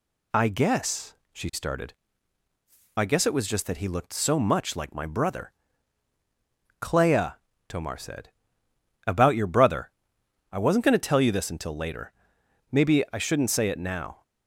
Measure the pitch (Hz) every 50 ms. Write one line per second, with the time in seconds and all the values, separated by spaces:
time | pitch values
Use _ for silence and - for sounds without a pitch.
0 | _ _ _ _ _ _ - 110 113 113 98 117 135 208 254 - - - - -
1 | - - _ _ _ _ _ - - 82 - - - 76 67 65 62 60 - _
2 | _ _ _ _ _ _ _ _ _ _ _ _ _ _ _ _ _ _ _ 110
3 | 104 98 139 - - 240 151 139 107 - 107 101 - - 90 - 98 95 87 87
4 | - _ - - - - 151 156 110 98 151 185 - - - 87 76 - - 73
5 | 76 78 76 107 147 185 - 62 - - _ _ _ _ _ _ _ _ _ _
6 | _ _ _ _ _ _ _ _ _ _ _ _ _ _ _ _ - - - 170
7 | 170 170 151 117 87 69 - _ _ _ _ _ _ _ - 90 80 73 64 -
8 | - - - - - _ _ _ _ _ _ _ _ _ _ _ _ _ _ _
9 | _ - 95 101 123 147 127 113 107 90 82 113 131 110 82 65 - _ _ _
10 | _ _ _ _ _ _ _ _ _ _ - 98 101 143 185 240 - 285 247 196
11 | - - 151 135 135 120 98 95 - - 85 80 - 82 76 76 80 80 - 57
12 | - - _ _ _ _ _ _ _ _ _ _ _ _ 123 139 151 147 156 143
13 | - - - 107 - - 165 147 135 110 - - 113 98 90 76 90 92 92 -
14 | 71 - - _ _ _ _ _ _